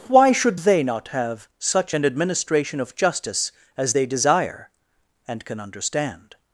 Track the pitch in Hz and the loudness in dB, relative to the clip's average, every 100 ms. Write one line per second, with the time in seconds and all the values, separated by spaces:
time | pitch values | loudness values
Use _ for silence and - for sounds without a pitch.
0 | - 262 269 247 247 175 180 185 131 113 | 6 8 8 4 0 2 2 2 2 -4
1 | - 139 117 113 - _ - 185 180 151 | -6 -6 -4 -8 -14 _ -2 -2 0 0
2 | 143 127 180 170 - 151 143 147 120 - | 0 0 -2 -4 0 0 0 -6 -6 0
3 | 180 - - 98 - _ _ - 135 139 | 0 0 -8 -6 -8 _ _ -4 0 0
4 | 131 131 131 175 117 - - _ _ _ | 0 0 2 2 0 -10 -18 _ _ _
5 | _ _ - 113 - 110 101 98 - 147 | _ _ -10 -10 -8 -10 -10 -10 -6 -4
6 | 147 87 _ - _ | -6 -8 _ -20 _